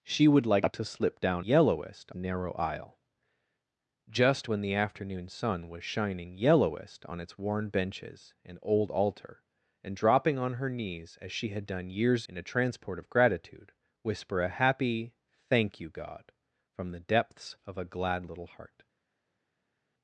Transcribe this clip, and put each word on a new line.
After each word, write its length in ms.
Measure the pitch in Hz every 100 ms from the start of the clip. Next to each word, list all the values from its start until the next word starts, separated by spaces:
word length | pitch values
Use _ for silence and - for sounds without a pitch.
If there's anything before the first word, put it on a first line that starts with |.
She 240 | - - 151
would 180 | 143
like 240 | 117 101 92
to 140 | -
slip 340 | 110 - 107 -
down 260 | 95 87
yellowest 720 | 95 147 135 80 - - -
narrow 380 | 92 92 92 90
aisle 440 | - 82 78 - _ _ _ _ _ _ _ _ _ _ _ _
just 400 | 110 123 135 -
when 140 | 107
the 120 | 101
afternoon 560 | 101 104 - 98 92 90
sun 400 | - 120 92 85
was 140 | 85
shining 500 | - 113 104 90 87
yellowest 720 | 92 123 160 90 76 - -
on 160 | - 85
its 160 | 85 -
worn 320 | 101 104 107
benches 640 | 101 92 - - - - _
and 140 | - 87
old 260 | - 107 104
altar, 540 | - 101 - - - _ _ _ _
and 120 | 92
dropping 440 | 98 110 131 160 135
on 160 | 127
her 140 | 123 135
knees 500 | 123 104 85 82 -
as 100 | 92
she 180 | - 110
had 180 | 101 101
done 240 | 92 92
years 340 | 95 120 123 -
in 100 | 90
a 60 |
transport 560 | 85 127 127 - - 87
of 100 | -
gratitude, 640 | 120 123 87 - - - _ _ _
whisper 380 | 113 107 - 95
a 80 | 87
happy 680 | - 131 135 127 113 117 _ _ _ _
"Thank 300 | 120 104 -
you, 100 | 80
God" 440 | 80 78 80 - _ _ _ _
from 180 | - 90
the 100 | 87
depths 560 | 85 113 - - - -
of 140 | - 92
a 60 |
glad 440 | 90 90 92 90 87
little 200 | 85 85
heart. 340 | - - _ _ _ _ _ _ _ _ _ _ _ _ _